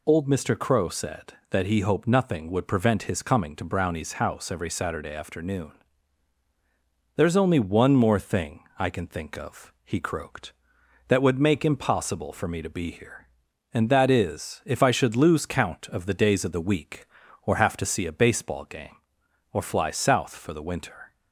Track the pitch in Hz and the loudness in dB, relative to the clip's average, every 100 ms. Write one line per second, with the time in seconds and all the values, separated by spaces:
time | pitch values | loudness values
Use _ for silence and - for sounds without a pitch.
0 | - 156 139 135 - 113 - 127 82 - | 4 2 4 0 0 -2 2 2 2 -6
1 | 78 80 - - _ 98 92 110 98 95 | -10 -12 -18 -20 _ -2 0 0 2 -2
2 | - 127 - 85 80 90 - 101 117 107 | 2 0 0 -8 -4 -6 -2 0 2 0
3 | - - - 123 76 76 82 95 92 82 | -2 -8 0 -2 -2 -10 -6 -2 -2 -4
4 | 78 - 110 - - 85 82 - 90 80 | -8 -4 -4 -4 -10 -8 -6 -4 -4 -6
5 | 76 76 78 87 85 98 76 _ _ _ | -8 -10 -12 -10 -6 -6 -8 _ _ _
6 | _ _ _ _ _ _ _ _ _ _ | _ _ _ _ _ _ _ _ _ _
7 | _ - 165 190 190 160 95 107 127 139 | _ 2 2 4 4 2 4 4 6 6
8 | 113 101 - 101 76 - _ - 92 90 | 6 2 0 -2 -2 -10 _ -6 -6 -4
9 | 85 85 76 - 73 - - _ _ - | -10 -10 -10 -12 -14 -16 -20 _ _ -6
10 | - 80 - - - _ _ _ _ _ | -6 -8 -10 -18 -20 _ _ _ _ _
11 | _ 131 135 131 151 151 160 139 - 98 | _ 4 4 4 2 2 0 0 0 -2
12 | - 76 73 - 87 85 78 92 85 - | -2 -8 -8 -8 -6 -6 -8 -8 -8 -10
13 | - - _ _ _ _ _ 117 110 135 | -20 -20 _ _ _ _ _ -2 2 4
14 | 131 131 87 76 - - - 123 131 117 | 6 4 2 -4 -14 -16 -6 2 4 4
15 | 127 113 165 160 - - 101 78 - 107 | 2 4 4 4 2 -2 -2 -4 -10 -8
16 | 90 95 107 98 92 85 85 92 - - | -4 2 2 2 0 -4 -2 -2 -4 -20
17 | - _ - - - 95 107 - 98 - | -20 _ -20 -10 -4 2 2 2 -6 -4
18 | 85 78 120 110 - 69 71 80 73 - | -6 2 2 2 -6 -10 -10 -16 -16 -20
19 | _ _ _ _ _ 101 - 98 78 - | _ _ _ _ _ -6 -2 -2 -2 0
20 | - 117 76 - - 78 80 - - - | 2 2 0 -14 -14 -10 -8 -8 -10 -20
21 | - _ _ | -20 _ _